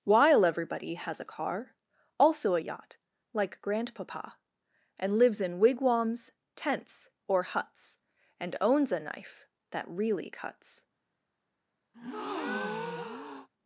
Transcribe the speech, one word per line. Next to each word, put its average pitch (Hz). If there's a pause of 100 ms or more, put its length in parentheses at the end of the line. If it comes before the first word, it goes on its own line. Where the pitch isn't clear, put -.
WHILE 233
everybody 165
has 165
a -
car, 170 (440)
Also 269
a 165
yacht, - (340)
like 202
Grandpapa, - (600)
And 202
lives 233
in 180
wigwams, 240 (220)
tents, - (160)
or 185
huts, - (400)
And 175
owns 269
a 170
knife - (240)
that -
really 202
cuts. - (2750)